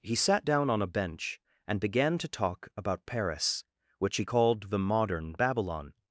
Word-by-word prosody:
He 115 +4 -3
sat 195 - +4
down 145 -1 +3
on 110 -3 +2
a 100 - 0
bench 90 -3 -4 0.3
and 105 -2 -1
began 130 +11 +2
to 165 -1 -5
talk 95 -9 -3
about - - -4
Paris, - - 0 0.3
which 100 +2 0
he 105 - -1
called 115 -3 +3
the 105 - 0
modern 95 -6 0
Babylon. 90 - -1
105 Hz, 175 wpm, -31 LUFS, 95-125 Hz, 0.3 s, sat